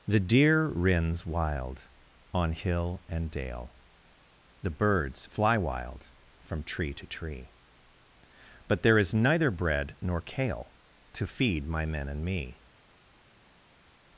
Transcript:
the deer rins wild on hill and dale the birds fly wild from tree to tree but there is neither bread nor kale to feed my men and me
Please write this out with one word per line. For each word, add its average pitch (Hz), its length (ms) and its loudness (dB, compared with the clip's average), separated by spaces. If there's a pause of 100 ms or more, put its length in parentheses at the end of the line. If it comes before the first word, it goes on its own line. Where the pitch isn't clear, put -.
the 104 120 4
deer 143 460 4
rins 85 600 2
wild 76 560 -2 (500)
on 85 200 2
hill 87 540 -2
and 82 220 -4
dale 62 460 -8 (880)
the 95 80 -2
birds 85 560 2
fly 110 320 2
wild 64 480 -4 (320)
from 78 240 -8
tree 76 320 -4
to - 100 -14
tree 71 460 -10 (1160)
but - 140 0
there 113 160 6
is 104 160 4
neither 135 380 4
bread 76 500 -2
nor 87 180 -2
kale 82 540 -6 (400)
to - 140 -4
feed 85 400 0
my 80 180 -2
men 76 240 -4
and 73 160 -6
me 85 360 -6 (1600)